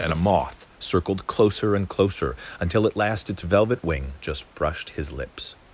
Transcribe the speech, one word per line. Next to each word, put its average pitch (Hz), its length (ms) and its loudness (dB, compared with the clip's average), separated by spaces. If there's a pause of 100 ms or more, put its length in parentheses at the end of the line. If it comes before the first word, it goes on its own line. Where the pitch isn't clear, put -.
And 82 100 -2
a 80 40 0
moth 90 500 2 (140)
circled - 480 -2
closer 104 480 4
and 98 120 -2
closer 92 480 0 (240)
until 104 280 2
at - 100 0
last 104 340 0
its 98 120 -6
velvet 104 420 2
wing 69 380 -2
just - 320 -8
brushed - 360 -4
his 69 220 -8
lips - 440 -10 (180)